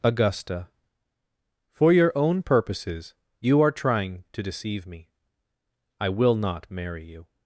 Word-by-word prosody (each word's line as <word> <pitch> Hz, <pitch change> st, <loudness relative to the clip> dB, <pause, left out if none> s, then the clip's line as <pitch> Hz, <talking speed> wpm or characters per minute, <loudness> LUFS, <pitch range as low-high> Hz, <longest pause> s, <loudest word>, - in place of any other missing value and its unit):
Augusta, 105 Hz, -6 st, 0 dB, 1.0 s
for 160 Hz, +3 st, +5 dB
your 170 Hz, -1 st, +6 dB
own 160 Hz, +6 st, +2 dB
purposes 95 Hz, -, -1 dB, 0.3 s
you 135 Hz, +5 st, +4 dB
are 150 Hz, 0 st, +5 dB
trying 100 Hz, -11 st, -2 dB
to 110 Hz, -, -6 dB
deceive 100 Hz, 0 st, -7 dB
me. 85 Hz, -2 st, -18 dB, 0.9 s
I 100 Hz, -1 st, -1 dB
will 120 Hz, +5 st, +3 dB
not 100 Hz, -6 st, -4 dB
marry 90 Hz, -3 st, -9 dB
you. 80 Hz, 0 st, -19 dB
100 Hz, 130 wpm, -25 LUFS, 90-125 Hz, 1.0 s, your